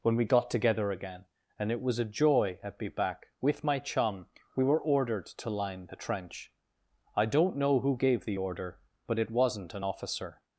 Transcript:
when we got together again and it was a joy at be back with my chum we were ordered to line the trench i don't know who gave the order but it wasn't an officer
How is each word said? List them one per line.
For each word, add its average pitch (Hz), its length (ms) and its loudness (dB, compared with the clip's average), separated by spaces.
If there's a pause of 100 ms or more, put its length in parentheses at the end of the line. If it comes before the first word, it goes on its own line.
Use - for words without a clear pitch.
when 113 140 2
we 117 100 2
got 120 240 4
together 107 420 0
again 92 340 -8 (340)
and 107 120 0
it 117 100 -2
was 127 180 -2
a 120 60 0
joy 110 580 2
at 104 160 -8
be 107 80 -4
back 95 400 -4 (140)
with 143 220 0
my 143 160 0
chum 107 460 -2 (300)
we 131 80 2
were 143 160 4
ordered 123 460 0
to - 240 -8
line 98 400 -4
the 95 60 -10
trench - 560 -8 (640)
i 107 100 4
don't 147 300 2
know 139 240 4
who 131 160 2
gave 127 280 2
the 101 140 -2
order 92 440 -4 (280)
but 113 120 0
it 113 120 -2
wasn't 113 420 0
an 98 120 -6
officer 95 580 -6 (180)